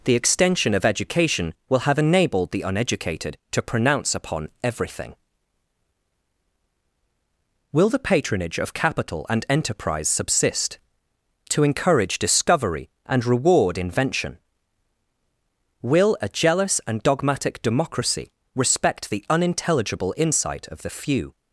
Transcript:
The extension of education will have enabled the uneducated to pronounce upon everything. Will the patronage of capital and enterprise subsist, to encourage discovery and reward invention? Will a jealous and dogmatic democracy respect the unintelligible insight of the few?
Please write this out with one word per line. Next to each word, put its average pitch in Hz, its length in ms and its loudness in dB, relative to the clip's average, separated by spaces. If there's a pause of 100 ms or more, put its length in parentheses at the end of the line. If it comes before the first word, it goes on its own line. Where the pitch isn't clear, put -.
The 123 120 4
extension 175 580 2
of 98 120 0
education 107 680 0 (160)
will 127 120 4
have 143 180 2
enabled 151 520 2
the 95 120 -2
uneducated 95 760 -4 (140)
to 120 100 0
pronounce 123 540 0
upon 78 340 -6 (140)
everything. 82 500 -4 (2500)
Will 180 180 4
the - 160 -2
patronage 101 520 0
of - 160 -4
capital - 560 -4
and 113 180 0
enterprise 92 600 -2
subsist, - 680 -2 (720)
to 151 140 2
encourage 143 560 2
discovery 101 720 0 (160)
and 127 200 0
reward 123 520 4
invention? 90 640 -4 (1400)
Will 180 380 4
a 101 80 -4
jealous 180 580 0
and 110 180 -4
dogmatic 139 580 0
democracy - 680 -2 (240)
respect - 560 0
the 104 180 -4
unintelligible 156 880 0
insight 143 520 -2
of - 140 -14
the 85 80 -8
few? 95 440 -2 (180)